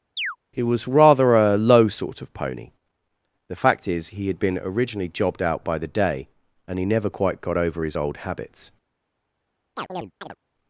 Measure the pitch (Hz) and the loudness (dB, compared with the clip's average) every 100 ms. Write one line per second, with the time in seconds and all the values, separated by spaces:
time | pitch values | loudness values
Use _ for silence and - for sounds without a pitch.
0 | _ - - - _ - 120 120 - 139 | _ -10 -10 -12 _ -6 -2 -2 0 6
1 | 151 135 127 117 107 104 113 120 113 - | 6 6 6 6 4 2 6 6 6 -2
2 | 98 - - - 67 60 58 _ _ _ | -8 -10 -16 -10 -8 -8 -14 _ _ _
3 | _ _ _ _ _ 92 131 - - 85 | _ _ _ _ _ 0 0 0 -2 -4
4 | 82 98 98 85 98 92 95 98 123 107 | -4 -6 -6 -2 -2 -2 -4 -4 -4 -4
5 | 90 - 95 - 87 78 - 80 78 107 | -6 -2 -2 0 -2 -2 -4 -4 -4 0
6 | 95 67 - _ _ _ - 90 92 113 | 0 -2 -10 _ _ _ -10 -6 0 0
7 | 101 - 95 - - 85 85 82 80 80 | -2 -2 -2 -2 -4 -2 -2 -2 -4 -2
8 | 73 71 92 87 - - - _ _ _ | -4 -6 -10 -10 -12 -14 -20 _ _ _
9 | _ _ _ _ _ _ _ - - 185 | _ _ _ _ _ _ _ -14 -10 -10
10 | 101 _ 196 147 _ _ | -12 _ -20 -20 _ _